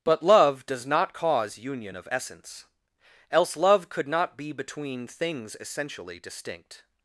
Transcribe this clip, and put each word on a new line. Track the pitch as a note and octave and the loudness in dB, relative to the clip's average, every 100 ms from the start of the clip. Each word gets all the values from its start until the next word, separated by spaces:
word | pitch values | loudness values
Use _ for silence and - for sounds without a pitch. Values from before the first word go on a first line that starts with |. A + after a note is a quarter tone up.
But | - D#3+ | 4 2
love | E3+ G#3 D3 C3+ | 8 8 8 4
does | - B2+ | -8 -8
not | B2+ D#3 F#3 | 0 0 0
cause | - E3 C#3 G#2+ - | -2 0 2 0 -8
union | B2 C3+ G#2 | -10 -8 -10
of | F#2 - | -12 -6
essence; | B2+ - E2+ - - - _ _ _ _ _ _ | -6 -6 -16 -18 -20 -20 _ _ _ _ _ _
else | D#3 F3 D3 | 2 2 2
love | F#3 G3+ F3 | 4 4 2
could | - C#3 | -6 -2
not | E3 F3 - | -2 -2 -6
be | D3 | -10
between | C#3+ - - D3 B2+ A#2+ | -8 -10 -8 -8 -8 -10
things | - E3+ D3 G#2+ - | -6 -6 -4 -10 -14
essentially | - - D3 - F2+ F2 | -10 -8 -8 -10 -14 -14
distinct. | F#2+ - - E2+ _ - _ _ | -14 -12 -12 -12 _ -20 _ _